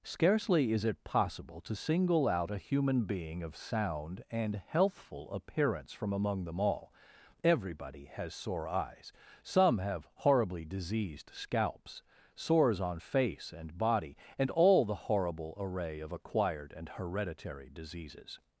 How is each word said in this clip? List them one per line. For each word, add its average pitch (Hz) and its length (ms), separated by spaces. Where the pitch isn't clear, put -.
Scarcely 165 680
is 107 100
it 110 200
possible 85 580
to - 140
single 170 520
out 87 220
a 104 80
human 135 460
being 87 400
of 80 120
sound 87 760
and 107 280
healthful - 720
appearance 101 640
from 104 180
among 98 340
them 85 140
all. 101 320
Everybody 80 640
has 85 280
sore 85 340
eyes, 82 440
some 180 340
have 92 380
horribly 104 500
diseased 92 680
scalps, - 680
sores 139 460
on 90 180
face 113 560
and 80 240
body, 104 400
and 135 100
all 170 360
the 101 200
horrible 85 520
array 92 420
of 78 120
acquired 85 640
and 82 160
hereditary 85 840
diseases. 80 680